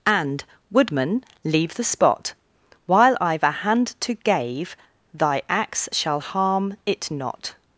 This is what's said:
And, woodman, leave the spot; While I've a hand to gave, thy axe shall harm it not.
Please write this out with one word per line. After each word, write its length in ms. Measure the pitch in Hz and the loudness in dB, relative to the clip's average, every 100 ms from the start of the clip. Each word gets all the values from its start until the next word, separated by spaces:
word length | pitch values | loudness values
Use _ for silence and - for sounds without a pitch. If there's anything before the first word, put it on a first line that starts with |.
And, 380 | - 208 143 139 - _ _ | 2 0 0 -6 -8 _ _
woodman, 520 | 226 262 143 135 233 - _ | 2 2 0 0 -2 -4 _
leave 320 | 156 156 165 | 0 0 0
the 80 | - | -4
spot; 500 | 233 - 160 - - - _ _ _ _ | -4 4 4 2 -6 -12 _ _ _ _
While 320 | - 190 254 247 | 0 4 6 4
I've 220 | 175 160 | -2 0
a 80 | 147 | 0
hand 440 | 147 208 233 247 - | 0 0 0 0 -4
to 140 | - | -6
gave, 600 | 226 - 175 120 131 175 - _ _ _ | -2 0 0 -2 -6 -10 -14 _ _ _
thy 300 | 151 151 139 - | -2 0 0 -2
axe 420 | 185 - - - | -4 -4 -6 -6
shall 300 | - 160 147 | -4 -2 -4
harm 560 | - 190 190 190 196 202 - | -4 0 0 0 -2 -6 -6
it 240 | - - | -6 -6
not. 460 | 147 131 - - - _ | -6 -6 -8 -14 -16 _